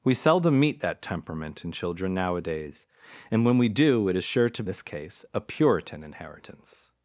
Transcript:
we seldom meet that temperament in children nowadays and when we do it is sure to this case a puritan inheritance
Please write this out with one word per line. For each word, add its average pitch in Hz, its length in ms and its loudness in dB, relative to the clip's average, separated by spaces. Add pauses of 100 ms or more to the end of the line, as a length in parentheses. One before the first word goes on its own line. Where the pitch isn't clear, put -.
we 131 120 4
seldom 160 440 4
meet 147 220 0
that 85 200 -4
temperament 78 600 -8
in 85 80 -6
children 87 440 -4
nowadays 85 720 -4 (420)
and 113 160 2
when 123 140 6
we 120 100 4
do 113 400 4
it 90 60 0
is 92 80 -2
sure 120 260 2
to 120 160 -8
this 92 160 -8
case - 540 -14
a - 80 -4
puritan 92 600 0
inheritance - 880 -18 (140)